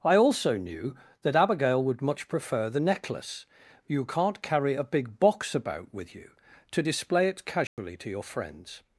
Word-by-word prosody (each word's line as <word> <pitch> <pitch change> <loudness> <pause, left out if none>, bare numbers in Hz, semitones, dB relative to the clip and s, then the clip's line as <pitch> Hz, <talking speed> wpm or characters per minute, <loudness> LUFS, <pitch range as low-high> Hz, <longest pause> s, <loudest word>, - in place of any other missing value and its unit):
I - - +6
also 230 - +5
knew 90 -4 -7 0.3
that - - 0
Abigail 130 -1 +5
would 130 -1 -1
much 145 +1 -2
prefer 110 -9 -2
the 145 - 0
necklace. 190 +6 -2 0.4
You 140 -3 -1
can't 190 - 0
carry 140 -3 +1
a 145 - -1
big 120 -5 -3
box 210 +1 +4
about - - -5
with - - -11
you, - - -18 0.4
to 170 - +1
display 175 +3 +2
it 190 -1 -8
casually 115 - -4
to 110 - -10
your 100 +1 -6
friends. - - -10
145 Hz, 175 wpm, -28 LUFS, 115-175 Hz, 0.4 s, I